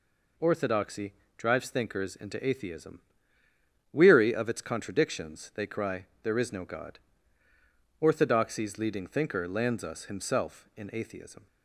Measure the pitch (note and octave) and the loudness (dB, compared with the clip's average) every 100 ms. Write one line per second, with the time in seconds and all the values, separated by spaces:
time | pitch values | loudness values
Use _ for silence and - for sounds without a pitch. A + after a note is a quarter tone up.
0 | _ _ _ _ E3 E3 B2 G#2+ G2 - | _ _ _ _ 0 2 2 0 -2 -8
1 | G2+ _ _ - A2+ B2+ - C3+ A2+ G2+ | -10 _ _ -4 2 2 0 -4 -4 -4
2 | F#2+ - G2+ A2 C3+ B2+ F#2 D#2+ F2 E2+ | -6 -8 -10 -6 -4 -4 -6 -10 -14 -20
3 | _ _ _ _ _ _ _ _ _ C3 | _ _ _ _ _ _ _ _ _ 8
4 | F#3+ C#3+ A2 A2+ A2 - - A#2 - F#2+ | 10 10 6 0 -4 -6 -4 -6 -2 0
5 | D3+ - D#2+ D#2+ - - G2+ - G2+ F#2 | 0 -2 -10 -14 -12 -8 -6 -4 -4 -4
6 | F#2 _ A2+ A2+ A#2 G2+ F2 D#2+ D#2 - | -10 _ -2 0 -2 -6 -8 -10 -12 -16
7 | _ _ _ _ _ _ _ _ _ _ | _ _ _ _ _ _ _ _ _ _
8 | D#3 D#3 C3 A#2 A2 - G#2+ G2+ A2 G2+ | 2 4 4 4 2 -2 -6 -2 -4 -4
9 | F2+ C#3 D#3 F#2+ F2 G2+ A#2+ A2+ E2 D#2+ | -4 -4 -2 -4 -2 -2 0 -2 -6 -10
10 | - G2+ - B2+ E2 - _ - G2+ A2+ | -10 -10 -2 -2 -2 -10 _ -16 -10 -8
11 | A2+ - - - - _ | -8 -12 -16 -20 -20 _